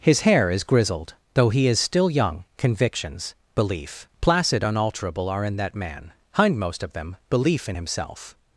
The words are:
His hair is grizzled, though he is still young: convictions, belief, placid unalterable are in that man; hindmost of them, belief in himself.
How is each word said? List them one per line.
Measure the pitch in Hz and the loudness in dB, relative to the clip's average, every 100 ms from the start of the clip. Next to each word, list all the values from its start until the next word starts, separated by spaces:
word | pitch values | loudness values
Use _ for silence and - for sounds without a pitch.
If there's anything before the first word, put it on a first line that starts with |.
His | 165 151 | 4 4
hair | 220 185 92 | 4 4 4
is | 95 | 0
grizzled, | - 127 107 82 80 - _ | 2 2 2 -4 -8 -18 _
though | - 120 | 2 4
he | 123 131 | 4 2
is | 117 | 2
still | - 180 185 | 0 2 2
young: | 143 101 82 - - | 2 0 -2 -14 -2
convictions, | 127 110 120 - 78 87 - - _ | -2 2 0 -2 -10 -12 -14 -14 _
belief, | - 104 87 69 - - _ | -2 -2 -4 -8 -18 -20 _
placid | - 175 170 117 | 2 2 2 0
unalterable | 107 107 110 - 95 82 92 | 0 0 -2 -4 -6 -4 -4
are | 98 | -2
in | 104 101 | -2 -4
that | 98 | -6
man; | 104 87 71 - _ _ - | -6 -10 -10 -18 _ _ 0
hindmost | 208 127 90 - | 2 2 -4 -4
of | - | -10
them, | 82 80 90 _ | -8 -10 -12 _
belief | 123 143 156 - | 0 0 -2 -4
in | |
himself. | 85 85 - 80 85 - _ _ | -8 -6 -8 -8 -12 -20 _ _